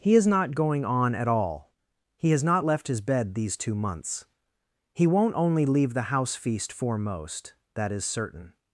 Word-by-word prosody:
"He 210 Hz, +3 st, +5 dB
is 225 Hz, -2 st, +8 dB
not 190 Hz, -7 st, +3 dB
going 150 Hz, -2 st, +1 dB
on 125 Hz, -1 st, +1 dB
at 120 Hz, +1 st, -3 dB
all; 95 Hz, -10 st, -1 dB, 0.4 s
he 165 Hz, -1 st, +2 dB
has 150 Hz, -2 st, +3 dB
not 175 Hz, +1 st, +3 dB
left 155 Hz, -1 st, 0 dB
his 125 Hz, -6 st, -2 dB
bed 115 Hz, -4 st, -1 dB
these 105 Hz, -4 st, -2 dB
two 110 Hz, -, -3 dB
months. 105 Hz, -6 st, -4 dB, 0.7 s
He 170 Hz, -, +3 dB
won't 205 Hz, +6 st, +4 dB
only 165 Hz, -2 st, +3 dB
leave 140 Hz, -2 st, +2 dB
the 130 Hz, 0 st, -1 dB
house 130 Hz, +1 st, -1 dB
feast 110 Hz, -4 st, -4 dB
foremost, 105 Hz, -10 st, -5 dB, 0.2 s
that 105 Hz, -1 st, -3 dB
is 100 Hz, -2 st, -4 dB
certain." 85 Hz, +2 st, -5 dB
125 Hz, 185 wpm, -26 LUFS, 105-155 Hz, 0.7 s, is